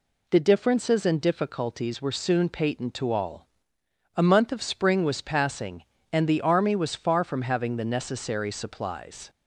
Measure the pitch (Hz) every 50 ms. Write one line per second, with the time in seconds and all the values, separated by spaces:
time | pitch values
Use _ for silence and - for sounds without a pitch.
0 | _ _ _ _ _ _ - 170 147 196 202 202 - 247 247 240 - - 233 214
1 | - 185 160 151 139 170 165 - 151 - - - 123 120 - - 123 120 117 -
2 | 139 139 123 - - - 175 175 175 170 - - 160 151 - - 123 123 - -
3 | 135 120 113 104 95 85 76 - _ _ _ _ _ _ _ _ _ _ _ _
4 | _ _ _ - 170 175 185 208 233 - 269 226 - - - _ 190 190 190 190
5 | 175 147 135 - - - 156 147 143 139 - - 113 95 90 85 - _ _ _
6 | _ _ - 160 160 156 156 156 - 156 170 180 202 208 208 196 165 - - -
7 | _ 175 165 170 175 - - 131 120 123 127 120 120 120 120 117 110 113 120 123
8 | - - 135 120 - - 110 107 107 104 101 - - 107 - - 110 92 87 71
9 | - - - - - - _ _ _